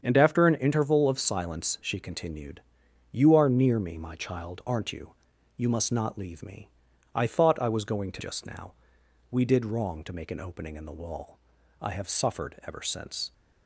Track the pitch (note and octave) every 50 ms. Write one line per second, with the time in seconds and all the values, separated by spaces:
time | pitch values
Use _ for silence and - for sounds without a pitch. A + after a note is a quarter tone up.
0 | - C3 B2 C3+ D3 D#3 - F3 E3+ E3+ D#3+ - B2+ C#3 D3 D#3 C#3+ C#3 D#3 D3+
1 | D3 C3+ C3 - - - G#2 F#2 F2 F2 D#2+ E2 - - - - - - - F#2+
2 | - F#2 E2+ - - E2+ D#2 D2+ C#2+ C#2 - - _ _ _ _ _ _ _ _
3 | _ _ - A2+ C#3 D#3 D#3+ D#3 D3 C3+ B2 B2+ C3 B2+ A#2 A2+ G2 E2+ D#2 D#2+
4 | D#2+ D#2+ D#2+ - - - F2+ D#2+ E2+ F2 F2+ - - - B2 A2+ G2+ - - D2+
5 | D2+ - _ _ _ _ _ _ _ _ _ - A#2+ A#2+ A#2 A2+ - - B2 A#2
6 | A2 A2 - - F#2+ F2+ E2 - - G2+ G2 - G2+ _ _ _ _ _ _ _
7 | _ _ _ A2+ A#2+ A#2 - - E3 D#3+ - - B2+ A#2 A2 A2 G#2 - A2 G#2
8 | G2+ F#2 - - - - - - - - - - - - - _ _ _ _ _
9 | _ _ _ _ _ _ B2 B2+ B2+ A#2 C3 B2+ A#2 G#2 A2 A#2 A2 F#2+ E2 D#2
10 | D#2+ - F2+ F2 D#2+ - F2 D2+ E2 F#2 E2+ - E2 D#2+ D2+ D2+ D#2 D#2 D2+ D#2
11 | E2+ E2+ D#2+ C#2+ - - - _ _ _ _ _ _ _ _ _ G#2+ G#2 G2 G2
12 | G2+ - - - - A#2+ - - D2+ C#2 - - - - D#2 - - - - -
13 | - - - - - - _ _ _ _ _ _ _